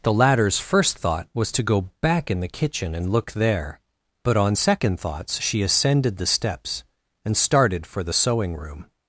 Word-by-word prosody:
The 110 - +2
latter's 115 -4 +4
first 195 0 +2
thought 85 -1 -3
was 110 -3 -2
to - - +1
go 100 -5 -1
back 165 -5 0
in 95 - -2
the 90 - -4
kitchen 95 - -4
and 90 +3 -4
look 115 0 -1
there, 100 -9 -2 0.4
but 120 -1 +1
on 100 0 +2
second 115 - +1
thoughts - - -5
she 110 - 0
ascended 125 +2 +2
the 90 - -5
steps 65 -5 -1 0.4
and 110 - -2
started 105 - +3
for 100 - -7
the 85 -1 -6
sewing 110 -8 +1
room. 75 0 -14
105 Hz, 185 wpm, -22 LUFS, 90-125 Hz, 0.4 s, latter's